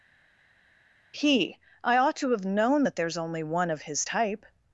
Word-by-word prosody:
He 290 -3 +3 0.2
I 240 0 +3
ought 290 +5 +3
to 275 -4 -2
have 220 -6 0
known 220 +9 +2
that 270 - +1
there's 170 -1 -3
only 165 -1 -5
one 170 +3 -1
of 155 -2 -4
his 145 -3 -2
type! 215 +1 -2
200 Hz, 165 wpm, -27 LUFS, 165-255 Hz, 0.2 s, He